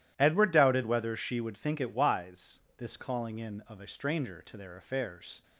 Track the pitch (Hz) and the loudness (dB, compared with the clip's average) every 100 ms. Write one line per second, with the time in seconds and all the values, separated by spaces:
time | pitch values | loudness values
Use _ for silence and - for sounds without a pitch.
0 | _ - 147 170 208 156 135 131 113 117 | _ 2 4 6 6 8 8 6 2 0
1 | 113 113 - 120 113 110 151 151 123 107 | 0 -6 -4 -2 -2 -4 -4 -2 -2 2
2 | 143 101 87 90 - - _ _ 120 - | 2 2 -4 -14 -16 -16 _ _ -8 -8
3 | - 123 117 110 113 104 - 101 98 - | -4 -4 -4 -6 -8 -8 -10 -14 -12 -6
4 | 143 165 120 87 - 104 95 90 - 135 | -2 -2 -4 -8 -14 -14 -12 -14 -4 -2
5 | 110 87 - - _ | -2 -8 -16 -16 _